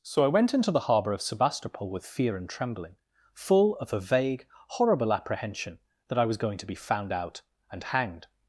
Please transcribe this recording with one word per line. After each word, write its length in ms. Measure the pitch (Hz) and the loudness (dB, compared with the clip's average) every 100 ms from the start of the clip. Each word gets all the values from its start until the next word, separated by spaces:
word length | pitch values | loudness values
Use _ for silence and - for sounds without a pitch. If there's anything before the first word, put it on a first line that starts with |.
So 220 | - - | -2 2
I 80 | 139 | 4
went 220 | 185 240 | 4 4
into 160 | 277 214 | 2 2
the 160 | 147 - | 0 4
harbor 260 | 113 104 | 2 2
of 80 | 101 | -4
Sebastopol 680 | - 110 139 - - - 98 | -4 0 0 0 -10 -8 -6
with 160 | 92 - | -6 -6
fear 280 | - 120 | -2 -2
and 140 | 95 90 | -2 -8
trembling 460 | - 123 104 85 - _ _ _ | -6 -6 -6 -10 -16 _ _ _
full 400 | - - 190 208 | -18 4 6 6
of 180 | 208 - | 2 -4
a 60 | 107 | -4
vague, 480 | 95 131 135 131 - - - | 2 2 2 -4 -8 -20 -16
horrible 440 | - 240 165 110 | 0 2 4 2
apprehension 680 | 104 - 107 107 98 - 90 _ _ _ | 0 0 -4 -4 -8 -10 -12 _ _ _
that 100 | 123 | 0
I 80 | |
was 120 | 117 110 | 2 2
going 200 | 110 98 | -2 -2
to 80 | |
be 100 | 95 | -8
found 380 | 92 - 104 98 | -10 -2 -2 0
out 300 | 92 87 - _ _ _ | -4 -4 -10 _ _ _
and 140 | 95 | -12
hanged. 420 | - 131 117 82 - _ | -4 -4 -4 -8 -18 _